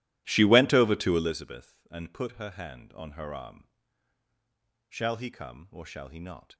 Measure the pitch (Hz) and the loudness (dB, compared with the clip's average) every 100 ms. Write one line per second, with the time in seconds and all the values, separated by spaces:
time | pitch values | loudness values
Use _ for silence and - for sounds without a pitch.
0 | _ _ - - 104 117 139 135 110 104 | _ _ -4 4 8 8 8 6 6 2
1 | 101 85 82 78 67 62 - _ _ 85 | 2 2 0 -6 -12 -16 -18 _ _ -14
2 | 82 - 123 - 104 92 82 64 55 50 | -14 -8 -10 -8 -14 -12 -14 -14 -20 -16
3 | 80 73 76 71 58 50 _ _ _ _ | -14 -12 -10 -10 -12 -18 _ _ _ _
4 | _ _ _ _ _ _ _ _ _ - | _ _ _ _ _ _ _ _ _ -4
5 | 117 113 123 - 65 62 90 85 80 78 | -4 -4 -8 -12 -16 -16 -18 -16 -14 -14
6 | 69 80 90 80 _ | -14 -12 -12 -14 _